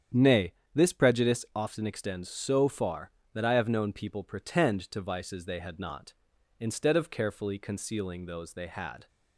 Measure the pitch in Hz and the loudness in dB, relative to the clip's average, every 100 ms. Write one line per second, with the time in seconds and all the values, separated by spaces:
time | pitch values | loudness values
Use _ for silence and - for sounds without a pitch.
0 | _ 120 135 117 90 _ _ 143 175 - | _ 6 8 6 2 _ _ 2 2 6
1 | 131 120 120 120 - 107 107 - 107 - | 4 6 2 2 -2 -6 -6 -4 -6 -4
2 | 101 90 90 - - 135 139 - 104 78 | -8 -8 -10 -8 0 4 4 2 -4 -4
3 | 76 _ _ 107 113 123 110 110 104 - | -12 _ _ -4 2 2 4 0 0 -4
4 | 104 104 95 98 - 175 147 98 - 107 | -8 -8 -8 -12 -2 2 4 2 -4 -8
5 | 92 90 90 92 87 87 90 82 87 73 | -6 -6 -6 -10 -6 -8 -8 -8 -8 -8
6 | - _ _ _ _ _ 113 - 151 160 | -14 _ _ _ _ _ -6 0 2 2
7 | 156 - 107 - 101 98 - 101 - 110 | 0 -4 -4 -2 -6 -6 -6 -8 -4 -4
8 | 92 90 87 85 85 - 87 - 90 60 | -4 -6 -8 -10 -10 -10 -10 -8 -10 -10
9 | - _ _ | -20 _ _